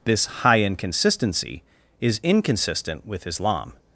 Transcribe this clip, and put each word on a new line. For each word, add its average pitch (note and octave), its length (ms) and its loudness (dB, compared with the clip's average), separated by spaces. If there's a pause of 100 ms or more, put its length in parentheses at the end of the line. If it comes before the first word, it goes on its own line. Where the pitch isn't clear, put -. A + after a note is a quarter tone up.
This A2+ 220 2
high A#2 360 4
inconsistency G2 1000 -2 (360)
is A#2 240 0
inconsistent G#2+ 800 0
with G2+ 220 -8
Islam. F2 460 -2 (220)